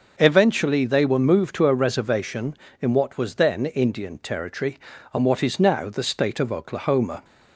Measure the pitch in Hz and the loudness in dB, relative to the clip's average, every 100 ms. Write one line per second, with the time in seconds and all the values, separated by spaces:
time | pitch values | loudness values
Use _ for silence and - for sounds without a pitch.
0 | _ - 156 165 220 - 147 143 123 139 | _ 2 4 6 4 2 0 0 2 2
1 | 143 131 131 190 180 - 156 131 131 131 | 2 2 4 2 0 2 2 4 0 -2
2 | 110 110 98 117 123 - - _ 127 127 | -2 -2 -4 -8 -8 -10 -20 _ 0 0
3 | 131 - 117 - 160 95 147 139 123 110 | -2 -4 -6 0 0 0 -4 0 -2 -2
4 | 95 80 - 92 87 - 139 135 - - | -10 -12 -8 -8 -8 -6 -8 -8 -20 -20
5 | - 123 127 127 135 - 190 101 95 104 | -10 -2 0 2 -2 2 2 2 -6 -6
6 | - - 110 - 127 92 - - - 135 | -6 -2 -4 -2 -4 -6 -8 -8 -2 0
7 | 101 76 _ _ _ | -2 -8 _ _ _